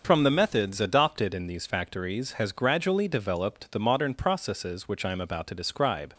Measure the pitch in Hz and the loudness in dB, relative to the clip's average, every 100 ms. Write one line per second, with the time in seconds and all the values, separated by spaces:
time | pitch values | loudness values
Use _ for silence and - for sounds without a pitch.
0 | - 160 143 151 214 120 101 98 101 139 | 4 6 6 4 2 2 0 0 2 4
1 | 151 - 101 92 87 87 - 95 90 95 | 4 2 -2 -2 -4 -6 -4 -4 -4 -4
2 | 90 104 131 - 104 - 123 160 185 190 | -4 -4 -6 -4 -4 0 2 2 2 0
3 | 202 139 101 87 95 - - - 113 135 | 0 -2 0 0 -2 -4 -6 0 2 2
4 | 147 123 185 190 - 98 90 90 - 98 | 0 0 0 0 -4 -6 -6 -8 -6 -4
5 | 95 92 90 85 - 90 87 - 139 82 | -2 -4 -4 -6 -6 -8 -8 0 0 0
6 | 73 | -6